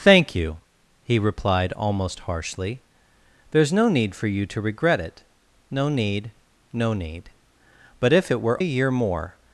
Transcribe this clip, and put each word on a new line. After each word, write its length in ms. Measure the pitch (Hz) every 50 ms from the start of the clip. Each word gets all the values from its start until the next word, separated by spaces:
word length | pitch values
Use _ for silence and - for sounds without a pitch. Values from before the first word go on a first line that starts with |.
| -
"Thank 300 | 202 196 185 151 - -
you," 240 | 92 80 78 80 82 _ _ _ _ _ _ _ _ _
he 160 | - 120 110
replied 540 | 101 107 98 - - 104 92 92 92 92 -
almost 480 | - 104 104 101 98 95 87 - -
harshly. 600 | - - 87 82 - - - - 92 101 120 127 _ _ _ _ _ _ _ _ _ _ _ _ _ -
"There's 200 | - 156 156 139
no 160 | 175 208 233
need 280 | 233 180 127 110 101 -
for 100 | - -
you 220 | 107 98 98 101
to 120 | 95 - 117
regret 400 | 101 110 107 - - 165 165 101
it. 220 | 82 85 _ - _ _ _ _ _ _ _ _ _ _
No 200 | 135 135 139 147
need, 420 | 151 131 107 101 101 104 104 113 _ _ _ _ _ _ _ _ -
no 220 | 117 117 113 110
need. 340 | 101 85 80 80 85 - - _ _ _ _ _ _ _ _ _ - - - - _
But 120 | 127 123
if 200 | 151 185 180 -
it 100 | 131 113
were 220 | 110 113 123
a 40 | -
year 280 | 190 175 135 127 131 135
more 460 | 127 127 120 101 87 80 80 87 - _ _ _